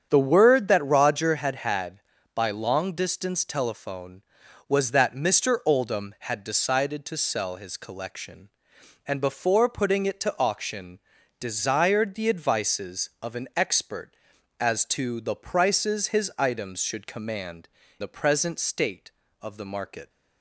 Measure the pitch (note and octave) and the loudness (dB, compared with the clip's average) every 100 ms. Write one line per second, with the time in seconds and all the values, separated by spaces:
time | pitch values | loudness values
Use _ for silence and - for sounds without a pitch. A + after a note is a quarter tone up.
0 | _ C#3+ C3+ F3 A#3 C4 G3 F#3 C#3 C#3+ | _ 4 6 8 8 8 6 2 6 6
1 | C#3+ D3 D#3+ D3+ C#3+ B2 A#2 G2+ F2+ F#2+ | 6 4 0 0 -2 -2 -2 -2 -4 -10
2 | _ _ _ - A2+ G#2 A2 C#3 F#3+ E3 | _ _ _ -2 -2 0 0 2 0 -4
3 | F#3 - F#3 F3+ - D3 A#2+ G#2+ - F#2 | -4 -2 -4 -4 -4 -2 -2 -4 -10 -10
4 | F2+ F#2 _ _ - - _ C#3 B2 C3+ | -12 -16 _ _ -20 -20 _ 2 2 2
5 | B2 B2+ E3 - - B3 - C#3 A#2 G#2+ | 2 2 0 2 2 0 2 2 0 -4
6 | G2+ - - A2+ G2+ G#2+ - C3 C#3 D3 | -6 -12 -6 -6 -4 -4 0 0 0 -6
7 | - D#3 - A#2 F#2 F2+ F#2+ - - F#2+ | -8 -6 -4 -4 -6 -8 -12 -14 -12 -10
8 | F#2+ - - F2+ G2+ _ _ _ - _ | -10 -10 -14 -16 -20 _ _ _ -20 _
9 | - C#3 C3+ - F3+ G3+ A#3+ - G3 G3 | -6 -2 -2 -2 2 4 2 2 0 2
10 | G3 - G#3+ - B2 G#2 - G#2 F2+ F2+ | 0 -2 -6 0 0 0 -8 -10 -12 -16
11 | _ _ _ _ B2 A2 C3+ C#3 F3 G#3 | _ _ _ _ -8 -4 0 2 4 2
12 | G#3+ F#3+ A3 F#3 C#3+ A2 G#2 - F#2 F#2 | 0 -2 -2 0 0 0 0 -4 -6 -8
13 | - _ A#2 A#2+ C3 - F#3 - - G2 | -10 _ -8 -8 -6 -4 0 -2 -2 -12
14 | - _ _ _ _ _ A#2+ A2+ - - | -12 _ _ _ _ _ 0 0 -2 -4
15 | B2+ A#2 A2 G#2 - F3+ F#3+ G3 G#3+ G#3+ | -4 -4 -4 -6 -2 2 2 2 0 -2
16 | G3+ G#3+ G3 - C3+ A2+ G2 F#2 - A2 | 0 -2 -2 -2 0 0 -8 -6 -6 -6
17 | - A#2+ A2 G#2+ F2+ E2+ - _ _ _ | -10 -8 -6 -6 -6 -12 -20 _ _ _
18 | G2+ - D3 D3 E3+ D#3 - - C3+ F2+ | -10 -2 0 2 0 -4 -6 -2 -4 -4
19 | - _ _ _ A2 G#2 G2 G2+ F#2+ - | -20 _ _ _ -14 -10 -8 -6 -8 -12
20 | D2 _ _ _ | -18 _ _ _